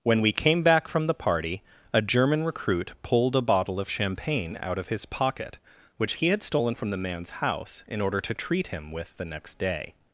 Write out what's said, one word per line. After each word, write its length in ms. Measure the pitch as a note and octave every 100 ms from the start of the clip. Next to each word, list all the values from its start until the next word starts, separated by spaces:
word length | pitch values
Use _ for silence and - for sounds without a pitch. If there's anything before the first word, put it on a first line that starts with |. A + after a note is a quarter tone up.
When 180 | A#2 A2+
we 100 | A2
came 320 | - D#3 E3+
back 240 | E3 E3 -
from 180 | E3
the 80 | D#3
party 480 | D#3+ - E2+ E2 F#2 _ - _
a 80 | A#2
German 420 | G#2 B2 C3+ D3+
recruit 500 | D#3+ - - F2 F#2 -
pulled 320 | - A#2+ B2+
a 60 | C3
bottle 380 | A#2 G2 F#2+ F#2+
of 80 | G2
champagne 720 | - G2+ F#2+ - C#3+ E2 -
out 200 | - F#2+
of 80 | F2+
his 180 | A2
pocket, 540 | - - C3 - - - _ - _ _
which 160 | A2
he 160 | - E3
had 140 | G#3
stolen 320 | - D3 A#2+
from 160 | A#2 G#2+
the 80 | F#2+
man's 420 | F#2 F2 F2 -
house 400 | C#3 E2 - - -
in 140 | G#2+
order 220 | G2 G2
to 120 | -
treat 340 | A2+ - F#3 -
him 240 | E2 D2+
with 260 | D#2+ D#2+ -
the 80 | E2+
next 320 | D#2 - -
day. 380 | F#2+ D#2+ - _ _